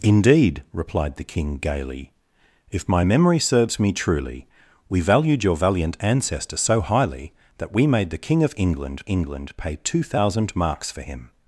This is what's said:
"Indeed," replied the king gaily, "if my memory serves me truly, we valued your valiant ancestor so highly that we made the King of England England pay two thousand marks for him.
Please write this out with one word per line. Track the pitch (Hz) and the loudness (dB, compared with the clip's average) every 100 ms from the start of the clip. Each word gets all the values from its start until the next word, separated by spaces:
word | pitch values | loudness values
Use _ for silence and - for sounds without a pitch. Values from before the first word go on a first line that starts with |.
"Indeed," | 107 104 107 160 110 69 - | 6 6 6 6 4 0 -10
replied | 85 80 92 73 69 | -10 -6 -4 -4 -8
the | |
king | - 90 73 69 | -8 -6 -6 -4
gaily, | 80 71 65 65 67 _ _ _ _ _ _ | -4 -6 -8 -12 -16 _ _ _ _ _ _
"if | 95 - | -6 0
my | 90 | 2
memory | 90 120 175 170 | 4 4 4 2
serves | - 120 117 - | 2 2 2 0
me | 101 | -2
truly, | 92 - 76 65 64 - _ _ _ _ | 0 -2 -2 -4 -12 -18 _ _ _ _
we | 92 | -2
valued | 82 117 156 143 | 4 4 4 2
your | 104 80 | 2 2
valiant | 90 92 80 - | 2 2 -2 -2
ancestor | 101 131 - 76 - - | 0 0 -2 -8 -8 -6
so | - 113 | 0 0
highly | 95 123 117 64 76 _ _ - | 2 0 0 -6 -14 _ _ -12
that | 80 | -4
we | 101 147 | 2 4
made | 117 90 | 2 0
the | 82 | -6
King | - 160 | -2 2
of | 151 - | 2 2
England | 92 73 67 69 - | 0 0 -4 -10 -4
England | 92 80 69 69 - | -2 -2 -8 -12 -10
pay | 80 78 | -10 -6
two | - 170 | -4 -2
thousand | - 104 104 101 107 | -2 -2 0 0 -2
marks | - 82 71 - | -2 -2 -4 -10
for | - | -12
him. | 67 65 60 _ | -12 -14 -16 _